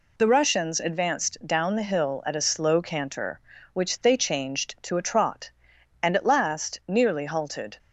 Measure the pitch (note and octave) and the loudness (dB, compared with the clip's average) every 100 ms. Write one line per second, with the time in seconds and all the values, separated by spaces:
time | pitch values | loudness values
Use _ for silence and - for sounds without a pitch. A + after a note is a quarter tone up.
0 | _ _ A3 C4 D4+ F#3 E3 E3 E3+ E3 | _ _ 6 6 4 0 -2 -2 -2 -2
1 | F3 D3 - - D#3 D#3+ E3+ G#3+ G#3 F#3+ | -2 -2 -4 -6 -2 0 2 -2 0 0
2 | C#3+ C3+ - D3+ - - D#3 E3 E3+ D#3+ | 0 -2 -4 -2 -2 0 2 2 0 -6
3 | C#3 B2 G2 - _ - - F#3 F#3 - | -6 -6 -6 -8 _ -20 -8 -4 -4 2
4 | A#3+ B3+ - D3 C3+ C3+ - - - F3 | 2 4 0 -2 -2 -6 -6 -10 -4 -4
5 | - A3+ D#3+ - - _ _ _ _ _ | 0 2 2 -2 -18 _ _ _ _ _
6 | F3 F3+ A3 C#4+ F3 D#3 - - - G3+ | 0 2 2 2 2 -4 -8 -10 -2 2
7 | A#3+ D3+ D3 D#3+ D3 - G#2+ - _ | 2 0 -2 -4 -4 -8 -10 -14 _